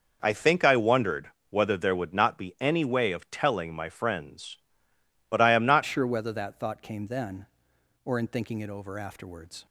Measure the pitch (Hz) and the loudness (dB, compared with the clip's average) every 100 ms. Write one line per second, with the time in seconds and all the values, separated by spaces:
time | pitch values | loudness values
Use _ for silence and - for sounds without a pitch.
0 | _ _ 110 107 156 175 147 127 107 127 | _ _ -2 4 4 6 6 6 4 4
1 | 101 73 - _ _ 101 104 98 98 90 | 2 -4 -8 _ _ 0 2 2 0 0
2 | 82 95 113 - 92 - 135 170 139 123 | -2 2 2 0 -14 -4 -2 0 0 0
3 | 113 85 - - 147 104 82 80 80 - | 0 -2 -8 -2 0 0 -6 -8 -10 -4
4 | 117 90 71 - - - _ _ _ _ | -2 -2 -6 -16 -18 -18 _ _ _ _
5 | _ _ _ 107 117 117 117 151 - - | _ _ _ 4 6 6 6 4 2 -2
6 | 123 117 113 110 101 - 117 107 - 107 | -2 -2 -4 -6 -8 -6 -8 -8 -10 -8
7 | 101 127 110 95 98 _ _ _ _ _ | -6 -6 -6 -8 -14 _ _ _ _ _
8 | - 120 113 123 107 110 104 101 98 101 | -4 -2 -2 -4 -6 -8 -8 -10 -10 -10
9 | 98 - 95 85 82 - - | -10 -12 -16 -14 -16 -18 -18